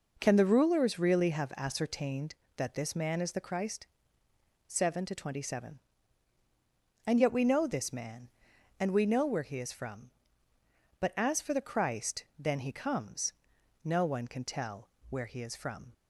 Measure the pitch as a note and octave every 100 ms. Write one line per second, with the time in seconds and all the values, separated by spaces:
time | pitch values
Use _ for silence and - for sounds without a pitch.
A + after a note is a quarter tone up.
0 | _ _ - G3+ F#3+ A#3 D#4+ E4+ B3 -
1 | F3 F3+ F3 D#3 C#3 - C3+ - D#3 -
2 | C#3 C3+ D3+ - _ - B2+ - D3+ E3
3 | D#3+ E3 F3 F#3 - F3+ G#3 - - _
4 | _ _ _ _ _ _ _ - F3 E3+
5 | F#3 G3 D3 C#3 C#3 B2 A#2 C#3+ _ _
6 | _ _ _ _ _ _ _ _ _ _
7 | - A#3+ B3 A#3+ B3 C4+ D#4 C#3+ - B2
8 | A2+ A#2 B2 _ _ _ _ _ G3 G3
9 | G#3 A#3 D4 G3 C#3 C3+ B2 - A#2 G#2
10 | B2 _ _ _ _ _ _ _ _ _
11 | F#3 - A#3+ D#4 - C#4 - A#3 E3 A2+
12 | - - - - D3 C#3+ C3 - C#4 A#3+
13 | G#2 - - _ _ _ _ _ D#3 E3+
14 | F3 C3 A#2+ C3 B2+ - A#2 G2+ - _
15 | - C3+ A#2 B2 A#2 - C3+ B2+ B2+ -